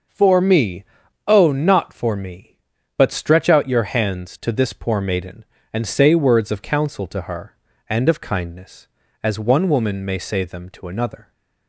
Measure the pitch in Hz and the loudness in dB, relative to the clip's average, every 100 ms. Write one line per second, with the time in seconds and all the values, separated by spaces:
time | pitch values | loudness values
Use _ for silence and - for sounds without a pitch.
0 | _ _ 196 180 190 180 107 90 _ _ | _ _ 4 4 4 2 2 -6 _ _
1 | _ _ - 214 170 135 165 185 - _ | _ _ 2 4 6 2 2 2 0 _
2 | 117 101 95 90 _ _ _ _ _ - | -4 -4 -8 -12 _ _ _ _ _ 0
3 | 135 - - 160 170 156 135 123 104 120 | 0 0 2 2 4 2 2 -2 0 -2
4 | 104 92 90 - - 110 131 - - 107 | -2 -4 -8 -8 -4 -2 -2 -2 -4 -2
5 | 98 90 90 - - _ _ 110 107 - | -2 -4 -4 -16 -20 _ _ -8 -6 2
6 | 143 165 139 117 110 104 - 147 151 - | 4 4 4 2 0 -8 -4 -2 -2 -6
7 | 95 98 87 85 - _ _ _ _ 113 | -8 -8 -8 -10 -12 _ _ _ _ 0
8 | 131 156 - 95 87 85 - - _ _ | 0 -2 -4 -4 -4 -12 -18 -20 _ _
9 | _ _ 110 104 107 139 185 143 110 98 | _ _ -4 -2 0 2 2 0 0 -4
10 | 95 95 - 98 92 90 90 - 87 98 | -4 -6 -4 -4 -4 -8 -14 -14 -10 -6
11 | 120 - _ _ _ _ | -6 -8 _ _ _ _